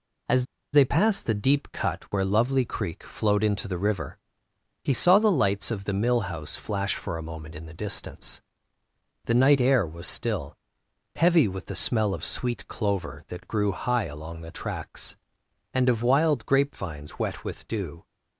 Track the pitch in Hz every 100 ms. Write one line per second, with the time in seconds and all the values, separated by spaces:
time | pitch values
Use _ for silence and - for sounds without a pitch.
0 | _ _ - 127 123 _ _ 147 135 151
1 | 220 202 - 104 131 143 - - 95 85
2 | - 98 95 104 123 135 123 - 92 -
3 | - - 107 104 107 101 98 92 101 95
4 | 73 - _ _ _ _ _ _ - 131
5 | 175 196 214 156 101 98 - 101 98 98
6 | 117 120 98 82 78 - - 101 98 -
7 | - 82 80 80 80 80 80 78 104 -
8 | - 69 - - _ _ _ _ _ _
9 | _ _ - 120 135 139 123 131 80 82
10 | - - 117 98 71 - _ _ _ _
11 | _ - 170 170 110 92 - 95 - 113
12 | 107 87 - - 123 120 - - 104 98
13 | 80 73 - 90 - 110 104 92 - 123
14 | 82 73 78 82 82 - 107 87 78 -
15 | - - _ _ _ _ _ 131 127 113
16 | 120 135 165 127 - 135 139 - 90 76
17 | 76 - 107 - 104 - - 110 85 85
18 | _ _ _